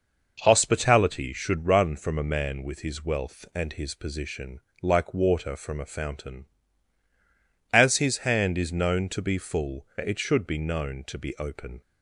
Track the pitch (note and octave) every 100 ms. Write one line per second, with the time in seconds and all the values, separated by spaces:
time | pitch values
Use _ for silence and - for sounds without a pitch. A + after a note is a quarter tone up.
0 | _ _ _ - - A2+ - A2+ - A#2
1 | F#2+ - C2+ - - F2 E2+ F#2+ F2+ D2
2 | - D#2 D2 D2+ C#2 C2+ C2+ C#2 D#2+ D2+
3 | D#2+ D2 B1+ - - F2 D#2+ - D2+ -
4 | D2+ D2 C#2+ - C2+ C2+ _ _ F2+ F2
5 | - F#2 F#2 F2 - C#2 - D2+ C#2 -
6 | D2+ C#2+ C#2 B1+ C#2 _ _ _ _ _
7 | _ _ _ _ _ _ _ A2+ B2+ -
8 | C#3+ - B2+ A2+ G2 F2+ E2+ F2 F2 F2+
9 | F#2+ - G2 F#2 - F2 C#2+ C2+ - -
10 | E2 G#2 - C#3 F2 D#2 D#2 E2 C#2+ C2+
11 | C2 C#2 C#2 - D2 - B1+ B1 _ _